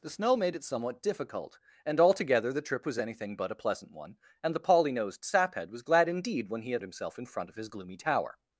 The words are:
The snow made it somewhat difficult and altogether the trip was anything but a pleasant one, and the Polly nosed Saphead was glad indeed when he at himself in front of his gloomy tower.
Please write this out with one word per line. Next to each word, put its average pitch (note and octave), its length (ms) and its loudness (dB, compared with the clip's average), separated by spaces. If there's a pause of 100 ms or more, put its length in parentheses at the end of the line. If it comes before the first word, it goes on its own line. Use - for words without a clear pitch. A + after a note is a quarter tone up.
The D#3 80 -12
snow A3+ 260 2
made F3+ 200 0
it D#3 80 -10
somewhat A#2+ 400 -6
difficult - 560 -6 (260)
and D3+ 140 0
altogether C3 520 6
the C#3 100 -2
trip C#3 260 -4
was B2 100 -2
anything A2 380 -6
but F#2+ 160 -4
a G#2+ 40 -6
pleasant - 360 -4
one, D#2 260 -16 (240)
and D#3+ 140 -2
the - 40 -4
Polly E3 320 6
nosed G#2+ 320 -4
Saphead F3+ 460 0
was A#2 140 -12
glad E3 260 4
indeed F3 400 -4
when A2 140 -6
he B2 100 -4
at A#2 100 -2
himself F#2 340 -8
in B2 100 -10
front F2+ 220 -8
of F#2 80 -16
his A2 120 -10
gloomy F#2 280 -12
tower. G2+ 400 -2 (220)